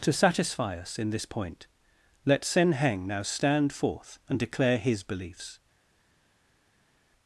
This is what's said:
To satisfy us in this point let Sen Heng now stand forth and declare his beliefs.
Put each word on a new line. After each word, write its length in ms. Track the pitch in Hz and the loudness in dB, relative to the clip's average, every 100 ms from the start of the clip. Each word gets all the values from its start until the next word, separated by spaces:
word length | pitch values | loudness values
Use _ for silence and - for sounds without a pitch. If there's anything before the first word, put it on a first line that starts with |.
To 120 | - | 0
satisfy 640 | - 190 170 175 - 110 87 | 4 4 4 -2 -2 -4 -6
us 200 | 90 - | -8 -4
in 140 | 107 | -2
this 140 | 107 | -2
point 420 | - 117 87 78 - _ _ _ _ _ | -4 -6 -6 -8 -20 _ _ _ _ _
let 180 | 135 139 | 0 2
Sen 280 | - 185 175 | 2 4 4
Heng 340 | 135 143 95 92 | 4 0 0 -4
now 160 | 101 | -4
stand 500 | 101 - 143 147 143 | -4 0 2 2 0
forth 460 | - 127 - - - - | 0 -2 -2 -12 -20 -4
and 100 | 120 | -2
declare 380 | 113 - 127 123 | -2 2 2 2
his 240 | 127 107 | 0 -2
beliefs. 600 | - 95 87 82 - - _ _ _ _ _ _ _ _ _ _ _ _ _ _ _ _ | -4 -8 -8 -12 -16 -16 _ _ _ _ _ _ _ _ _ _ _ _ _ _ _ _